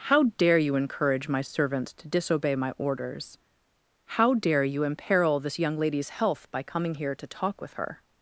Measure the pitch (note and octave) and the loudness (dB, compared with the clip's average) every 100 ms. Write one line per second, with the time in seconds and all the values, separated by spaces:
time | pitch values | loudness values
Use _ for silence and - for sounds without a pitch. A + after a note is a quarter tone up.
0 | - D4 C4 - E3+ E3+ D3 C#3 C#3 - | 4 4 4 4 4 4 4 0 -2 0
1 | C#3+ C3+ C#3 C3+ C3+ - C#3+ C3+ B2 - | 0 0 -2 -4 -2 -2 0 -2 -6 -12
2 | D3 F3+ - D#3+ D3 C#3 C3 - C#3+ C3 | -4 -4 0 0 0 0 -2 -2 -4 -4
3 | B2 C#3+ - - _ _ _ _ _ _ | -6 -10 -14 -18 _ _ _ _ _ _
4 | _ - A#3 B3 F3+ D3 C#3 C#3 D3 D3+ | _ 2 4 4 2 2 2 0 -2 -4
5 | - F#3 E3+ C#3+ C#3+ - D#3+ D#3 D#3 D3 | 2 4 4 2 -2 -2 -2 0 0 -2
6 | C#3 - A3 D3+ - C3 - E3+ E3+ D3 | -6 -2 0 0 -6 -8 -6 -4 -4 -4
7 | C#3+ C3+ C#3+ - F#3+ - D3 - - - | -6 -6 -12 -6 -6 -4 -12 -8 -8 -8
8 | _ _ | _ _